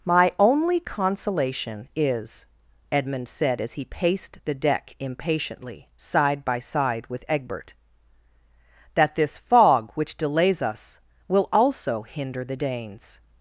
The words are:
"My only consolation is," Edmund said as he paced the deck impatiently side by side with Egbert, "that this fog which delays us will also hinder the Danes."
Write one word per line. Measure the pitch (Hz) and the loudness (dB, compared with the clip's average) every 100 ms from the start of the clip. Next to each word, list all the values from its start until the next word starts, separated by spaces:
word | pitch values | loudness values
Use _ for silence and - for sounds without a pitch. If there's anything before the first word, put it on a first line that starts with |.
"My | - 180 180 - | 4 4 4 4
only | 208 285 339 349 | 4 4 2 -2
consolation | - - 190 196 - 185 131 131 - 104 127 | -4 -2 -2 0 -2 0 -2 -2 -8 -10 -8
is," | - 147 120 110 - - _ _ _ _ | -2 0 -2 -4 -10 -10 _ _ _ _
Edmund | 143 135 135 123 | -2 -2 -6 -6
said | - 143 123 | -2 -2 0
as | 120 | -4
he | - | -8
paced | 131 - 175 190 - - | -10 -2 0 0 -6 -8
the | - | -6
deck | 139 151 131 - - | 0 0 0 -4 -10
impatiently | 135 123 160 160 - - 123 78 - | -8 -6 -4 -4 -4 -8 -12 -14 -20
side | - - 170 143 143 | -10 -2 2 2 0
by | 135 123 | -2 -4
side | - 151 135 113 - | -2 0 0 -2 -6
with | 123 - | -10 -4
Egbert, | 151 127 87 - - _ _ _ _ _ _ _ _ _ _ - | -4 -4 -10 -10 -20 _ _ _ _ _ _ _ _ _ _ -6
"that | - 151 | 2 2
this | - 151 - | 2 -2 -2
fog | - 247 196 127 110 | 4 6 8 6 0
which | - 151 - | -4 -4 -2
delays | 151 151 185 180 | -2 2 2 2
us | 120 107 - - _ _ - | -4 -6 -10 -12 _ _ 0
will | 190 190 | 0 4
also | 202 262 262 - 113 | 4 4 0 -4 -4
hinder | 107 156 131 127 | -6 -8 -6 -6
the | 127 | -8
Danes." | 131 143 123 113 98 - - _ _ | -4 -4 -4 -8 -12 -12 -12 _ _